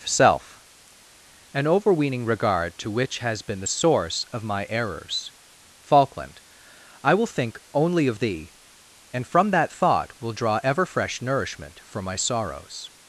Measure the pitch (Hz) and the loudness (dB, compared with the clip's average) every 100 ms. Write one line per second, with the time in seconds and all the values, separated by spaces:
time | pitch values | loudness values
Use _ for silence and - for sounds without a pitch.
0 | - - 123 71 - - - - - - | -2 6 6 6 -4 -20 -20 -20 -20 -20
1 | - - - - - 139 147 190 208 170 | -20 -20 -20 -20 -8 -4 2 2 4 4
2 | 143 127 117 113 110 90 85 - 117 107 | 2 0 -2 0 2 2 -2 -6 -4 -2
3 | 131 - 120 110 - 98 95 - 165 127 | -2 -2 -4 -4 -6 -6 -4 0 2 2
4 | 82 - - 120 110 98 101 113 113 82 | 0 -6 -8 -8 -6 -6 -4 -4 -4 -8
5 | - - - - - - - - - 143 | -8 -10 -10 -20 -20 -20 -20 -20 4 4
6 | 135 - 67 - - - - - - - | 4 -2 -14 -16 -20 -20 -20 -20 -20 -4
7 | 135 185 233 - 120 - - 139 165 175 | 2 2 0 -2 -6 -8 -6 0 2 2
8 | 135 104 117 82 78 - - - - - | 2 0 -4 -4 -10 -20 -20 -20 -20 -20
9 | - 123 120 175 208 180 143 - 175 101 | -10 -8 0 2 4 2 0 0 2 2
10 | 73 - 117 107 117 110 135 139 180 - | -2 -8 -10 -2 0 0 0 0 -2 -2
11 | 98 - 120 135 90 - 73 - - 110 | -4 -6 -4 -2 -4 -8 -16 -18 -12 -8
12 | 95 95 - 120 98 71 - - - - | -6 -6 -4 -2 -4 -8 -14 -18 -18 -20